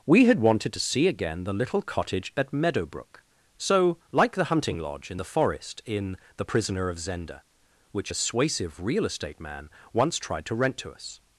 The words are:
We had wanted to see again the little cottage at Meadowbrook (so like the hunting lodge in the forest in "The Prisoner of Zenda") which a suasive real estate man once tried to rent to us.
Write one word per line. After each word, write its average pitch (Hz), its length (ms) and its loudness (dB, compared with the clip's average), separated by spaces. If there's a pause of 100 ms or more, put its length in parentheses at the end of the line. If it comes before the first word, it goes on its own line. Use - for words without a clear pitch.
We 220 200 8
had 117 140 6
wanted 110 340 4
to - 60 -8
see - 280 0
again 90 360 -2
the 98 100 -4
little 143 280 0
cottage - 540 -4
at 135 180 -2
Meadowbrook 127 720 -2 (320)
(so 180 440 2 (120)
like 160 240 4
the 185 140 0
hunting 117 300 0
lodge 73 320 -8
in 90 80 -8
the 92 100 -6
forest - 560 0
in 98 320 -4 (220)
"The 101 80 -4
Prisoner 95 440 0
of 85 120 -6
Zenda") 85 420 -8 (480)
which 98 220 -4
a - 40 -6
suasive 113 680 -2
real 139 260 0
estate - 340 -6
man 73 300 -10 (240)
once 123 240 2
tried 80 300 -6
to 113 80 -4
rent 127 240 0
to 69 120 -12
us. - 300 -18 (180)